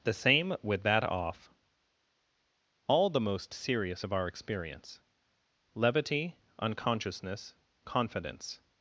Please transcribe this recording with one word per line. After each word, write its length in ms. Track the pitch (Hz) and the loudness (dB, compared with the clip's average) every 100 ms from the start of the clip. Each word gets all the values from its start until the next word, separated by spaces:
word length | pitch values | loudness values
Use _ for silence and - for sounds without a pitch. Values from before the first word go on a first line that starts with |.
"The 100 | - | -2
same 420 | 107 127 143 185 180 | 2 4 4 2 -4
with 200 | 104 98 | -2 0
that 200 | 104 110 | 4 4
off 460 | 95 90 85 - - _ _ _ _ _ _ _ _ _ _ _ _ _ - | 2 -2 -4 -6 -20 _ _ _ _ _ _ _ _ _ _ _ _ _ 2
all 220 | 147 196 | 4 6
the 100 | 147 | 2
most 320 | 107 98 - | 2 -2 -4
serious 520 | - - 120 92 90 | -8 -2 0 0 -4
of 100 | 98 | -2
our 140 | 95 90 | 0 -2
experience 720 | - - 101 82 - - - _ _ _ _ _ _ _ | -6 -6 -6 -6 -12 -16 -20 _ _ _ _ _ _ _
levity, 640 | 107 117 147 147 147 170 - _ - | 2 2 2 0 -4 -4 -10 _ -6
unconsciousness, 960 | 110 107 123 113 101 - 95 101 - _ _ _ | -4 0 0 0 -2 -6 -8 -8 -12 _ _ _
confidence. 760 | - 127 117 101 78 - - - _ _ | -4 -2 -2 -4 -8 -10 -14 -14 _ _